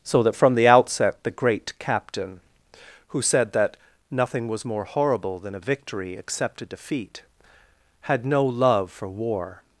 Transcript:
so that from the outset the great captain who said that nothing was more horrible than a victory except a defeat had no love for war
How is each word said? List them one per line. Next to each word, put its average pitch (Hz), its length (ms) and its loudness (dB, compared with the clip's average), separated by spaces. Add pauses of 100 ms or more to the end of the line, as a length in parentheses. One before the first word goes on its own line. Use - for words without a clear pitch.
so 123 200 2
that 110 120 2
from 127 200 4
the 117 120 6
outset 120 560 6
the 120 80 -4
great - 460 -2
captain 95 640 -6 (680)
who 143 120 -4
said 120 320 0
that 107 240 0 (320)
nothing 123 380 -2
was 110 180 -6
more 107 180 -6
horrible 101 560 -2
than 98 140 -12
a 98 60 -10
victory 95 560 -6
except - 480 -8
a - 20 -10
defeat - 560 -8 (800)
had 127 240 -2
no 139 180 2
love 120 480 2
for - 160 -12
war 95 540 -6 (200)